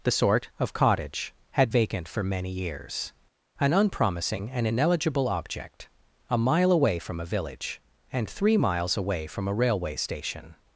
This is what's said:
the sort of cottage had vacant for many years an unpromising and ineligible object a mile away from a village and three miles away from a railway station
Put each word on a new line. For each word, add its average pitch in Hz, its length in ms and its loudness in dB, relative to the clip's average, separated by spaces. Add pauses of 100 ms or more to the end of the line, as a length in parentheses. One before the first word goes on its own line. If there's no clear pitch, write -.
the 127 80 2
sort 113 380 2 (100)
of 123 140 -2
cottage 92 600 0 (180)
had 135 180 2
vacant 110 400 0
for - 160 -2
many 92 260 -2
years - 640 -6 (460)
an 143 120 2
unpromising 107 800 0
and 123 160 -2
ineligible 135 640 0
object - 600 -6 (420)
a 120 80 2
mile 160 340 4
away 120 280 4
from 87 200 -6
a 82 60 -4
village 85 560 -6 (300)
and 123 160 -2
three 214 300 2
miles 90 400 2
away 90 320 -2
from 98 200 -4
a 101 60 0
railway 101 420 0
station 80 600 -8 (200)